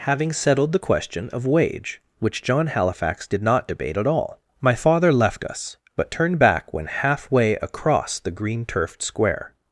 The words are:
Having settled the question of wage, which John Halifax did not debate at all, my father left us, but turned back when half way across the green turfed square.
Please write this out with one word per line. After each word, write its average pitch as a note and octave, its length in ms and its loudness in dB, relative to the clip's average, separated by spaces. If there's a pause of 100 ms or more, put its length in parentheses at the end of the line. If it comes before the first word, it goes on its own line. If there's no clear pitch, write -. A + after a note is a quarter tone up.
Having D3 280 0
settled C#3+ 380 2
the F#3 80 0
question F#2 560 -2
of B2 120 -6
wage, - 560 0 (180)
which A2 220 -2
John D3+ 260 0
Halifax F#2 600 -2
did G2+ 160 -2
not A2+ 240 2
debate D2+ 300 -4
at G#2 100 0
all, D3+ 320 -2 (220)
my B2+ 120 2
father E3 380 4
left A2+ 320 2
us, - 320 -10 (220)
but - 120 -2
turned E3+ 300 -2
back G2+ 340 4
when D#2 140 -6
half - 460 -2
way A2+ 240 4
across - 640 -2
the F2+ 100 -6
green G#2+ 340 -4
turfed - 380 -4
square. - 520 -2 (180)